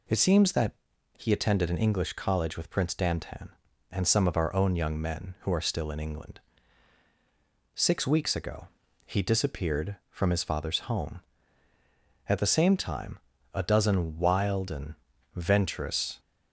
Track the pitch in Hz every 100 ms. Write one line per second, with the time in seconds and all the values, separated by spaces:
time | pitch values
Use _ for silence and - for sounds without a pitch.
0 | _ 123 - 202 196 - 110 _ _ _
1 | _ _ - 104 - 101 85 87 110 101
2 | 87 - - 95 80 - - - 87 -
3 | 90 85 - - - _ _ _ _ 98
4 | 92 107 92 82 80 95 98 87 78 78
5 | 80 78 92 - - 85 - - 78 76
6 | 78 76 - - _ _ _ _ _ _
7 | _ _ _ _ _ _ _ - - -
8 | - 156 - - - 82 92 _ _ _
9 | - 104 90 113 - - 85 73 90 98
10 | _ - 92 87 - 78 78 - - 110
11 | 76 87 _ _ _ _ _ _ _ _
12 | _ _ - 104 101 - 180 190 - 67
13 | 50 - _ _ _ 87 90 107 104 95
14 | 82 80 87 95 101 98 92 73 73 -
15 | _ _ _ 90 87 101 92 - 71 -
16 | - - _ _ _